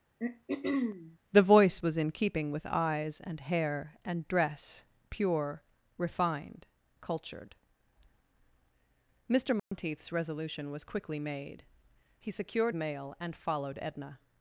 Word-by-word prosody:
The 205 0 +11
voice 200 -3 +9
was 165 -1 +1
in 155 -1 +2
keeping 160 -4 -1
with 150 +1 -5
eyes, 155 -1 -1
and 165 -4 -7
hair, 150 -1 -2
and 170 -4 -4
dress 155 -5 0 0.3
pure, 155 -7 0 0.3
refined, 170 -3 -2 0.3
cultured. - - -7 1.7
Mister 255 +1 +3
Monteith's 170 -7 -5
resolution 155 -3 -4
was 145 +1 -8
quickly 165 -8 -5
made; 145 -1 -7 0.5
he 215 - -7
secured 225 +2 0
mail 145 -3 -5
and 170 -2 -6
followed 140 -4 -3
Edna. 140 -2 -8
160 Hz, 110 wpm, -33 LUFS, 150-180 Hz, 1.7 s, The